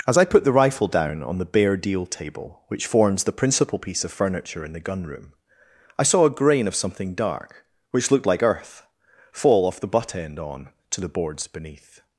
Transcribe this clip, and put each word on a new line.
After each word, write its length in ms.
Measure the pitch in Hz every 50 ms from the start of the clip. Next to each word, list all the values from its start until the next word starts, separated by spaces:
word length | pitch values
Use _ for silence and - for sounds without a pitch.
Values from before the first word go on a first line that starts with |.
| -
"As 100 | - 120
I 80 | 175 190
put 180 | 185 - 208 -
the 80 | 139
rifle 360 | 123 135 135 131 - - 110
down 340 | 87 - 87 78 73 76 78
on 160 | 71 62 87
the 80 | 92 90
bare 320 | 85 - 107 104 101 98
deal 280 | 95 90 101 98 92 90
table 580 | - - - 80 76 - - - - - _ _ _
which 180 | 107 - -
forms 360 | - - 113 107 101 98 92 -
the 80 | -
principal 460 | - - 131 135 135 - 143 - -
piece 260 | 92 - 98 90 - -
of 80 | 85
furniture 540 | - - 101 95 92 87 - - - 85 78
in 80 | 78 80
the 60 | 82
gun 260 | 85 95 95 95 87
room, 280 | 76 67 - - 73 _ _ _ _ _ _ _ _ _ _ _ _ _ -
I 40 | 147
saw 220 | - - 185 160
a 60 | 151
grain 360 | 123 - 135 147 147 135 113
of 80 | 95 -
something 380 | - - 95 - - 98 92 90
dark, 520 | - 110 98 78 - - - - - _ _ _ _ _ _
which 180 | - 127 123 -
looked 160 | 139 131 -
like 160 | 101 90 92
earth, 420 | 117 113 95 - - - - - _ _ _ _ _ _ _ _ _ _
fall 340 | _ - - 147 117 98 90
off 140 | 92 - -
the 80 | -
butt 280 | 98 107 113 113 - -
end 240 | 92 82 78 73 80
on 300 | 80 73 67 67 69 69 _ _ _ _
to 100 | - -
the 80 | 90 82
boards 380 | - 92 85 78 76 76 -
beneath. 520 | - - 85 80 78 76 - _ _ _ - _ _ _